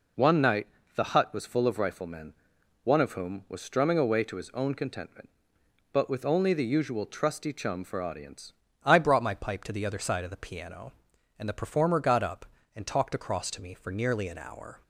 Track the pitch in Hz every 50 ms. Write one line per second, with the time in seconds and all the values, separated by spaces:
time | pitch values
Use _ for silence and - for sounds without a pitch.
0 | _ _ _ - 123 151 170 160 135 123 107 107 - _ _ _ _ _ _ -
1 | 117 - - 151 - - - 104 - - - 123 123 123 107 107 101 92 - -
2 | 92 85 85 80 78 76 - _ _ _ _ _ _ _ _ _ _ 113 139 160
3 | 135 - - 95 90 90 98 95 - _ 95 92 - - - 131 139 160 170 165
4 | 139 110 110 110 110 - - 92 85 - - 123 135 139 139 - 147 131 - -
5 | 82 - _ - - _ _ _ _ _ _ _ _ _ _ _ _ _ - 139
6 | - - 135 123 - 143 156 185 190 190 185 151 131 110 135 156 143 - 123 107
7 | 101 - - - - 151 147 - - 156 139 - - 113 90 92 92 - - 95
8 | 90 85 73 73 71 71 69 - - - _ _ _ _ _ _ _ 139 156 175
9 | 151 147 139 123 117 110 98 - - - 101 95 - - 101 101 101 101 98 98
10 | - - 101 90 90 90 95 - - - 95 82 85 87 90 90 110 131 - _
11 | _ _ _ _ _ _ _ - 107 104 104 - 113 - - 147 156 170 175 156
12 | 143 139 123 117 110 85 92 - - - _ _ _ _ _ 110 107 - - 139
13 | 135 - - 131 - - 104 90 - - - - 98 90 90 - - 92 92 104
14 | 117 123 123 104 98 87 85 - - - - - - 117 - - _